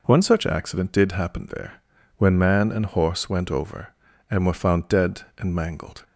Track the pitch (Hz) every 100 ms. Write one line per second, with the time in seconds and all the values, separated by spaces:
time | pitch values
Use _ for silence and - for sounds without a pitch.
0 | - 139 202 226 - 82 - 92 92 101
1 | 98 90 85 - - - - - _ _
2 | _ _ 98 92 92 101 107 107 107 92
3 | 82 87 - 92 90 67 76 - - _
4 | _ _ _ 98 90 85 98 85 - 98
5 | 90 - - - 92 85 82 78 - -
6 | _